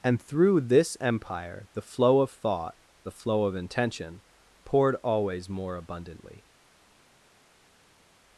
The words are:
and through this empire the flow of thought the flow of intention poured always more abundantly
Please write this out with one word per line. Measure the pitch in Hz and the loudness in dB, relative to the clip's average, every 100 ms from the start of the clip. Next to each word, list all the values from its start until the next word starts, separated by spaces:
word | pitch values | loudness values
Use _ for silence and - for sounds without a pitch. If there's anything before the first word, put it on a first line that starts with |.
and | 127 120 | 2 0
through | - 147 190 180 | -2 2 4 4
this | 120 127 165 - | 6 4 4 -2
empire | 127 117 - 87 87 101 107 | -2 -2 -4 -10 -10 -14 -10
the | - | -12
flow | - - 123 135 | -10 2 4 4
of | 135 | 2
thought | - 110 90 82 - _ _ | -2 -4 -2 -6 -12 _ _
the | - | -16
flow | - 117 107 | -8 -2 0
of | 101 | 0
intention | 92 90 - 120 - 82 92 _ _ _ _ | -2 -6 -2 -2 -4 -14 -16 _ _ _ _
poured | - 139 135 131 | 0 2 2 0
always | 120 110 101 90 90 | 0 0 0 -4 -8
more | 95 95 90 | -8 -6 -8
abundantly | 85 87 87 78 - - _ _ _ _ _ _ _ _ _ _ _ _ _ _ _ _ _ _ _ | -10 -14 -12 -18 -20 -20 _ _ _ _ _ _ _ _ _ _ _ _ _ _ _ _ _ _ _